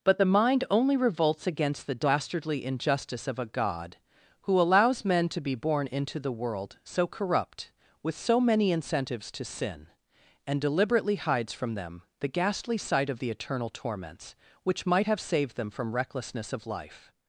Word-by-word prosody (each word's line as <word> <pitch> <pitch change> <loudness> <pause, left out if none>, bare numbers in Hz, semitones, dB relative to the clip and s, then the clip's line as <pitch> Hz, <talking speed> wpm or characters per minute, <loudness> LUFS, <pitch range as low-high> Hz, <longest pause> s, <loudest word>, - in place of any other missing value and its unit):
But 190 0 +6
the 195 - +4
mind 230 +8 +5
only 255 +7 +5
revolts 165 - +2
against 150 -5 -1
the 135 - -3
dastardly 145 +2 0
injustice 130 -1 -2
of - - -3
a 125 - -3
God, 85 -6 -3 0.5
who 190 -2 +3
allows 200 +9 +6
men 175 -4 +3
to 175 - -4
be 140 -2 -2
born 145 +2 0
into 140 +3 -4
the 135 -1 -2
world 115 -5 -5
so 180 - +1
corrupt, 180 0 -2 0.3
with - - -3
so 235 0 +3
many 215 -5 +4
incentives 140 -8 -2
to - - -7
sin, 75 +1 -6 0.6
and 140 0 -1
deliberately 205 +8 +3
hides 125 - 0
from 115 -3 -4
them 85 -3 -9 0.2
the 140 - -1
ghastly 200 - 0
sight 140 -8 0
of 130 -4 -4
the 125 -3 -3
eternal 115 +1 -4
torments, 95 - -8 0.3
which 185 +1 -1
might 185 +3 +4
have 215 -2 +1
saved 145 -8 -1
them 110 -4 -5
from 115 +1 -5
recklessness 125 -4 -4
of - - -6
life. - - -9
145 Hz, 175 wpm, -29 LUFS, 125-190 Hz, 0.6 s, But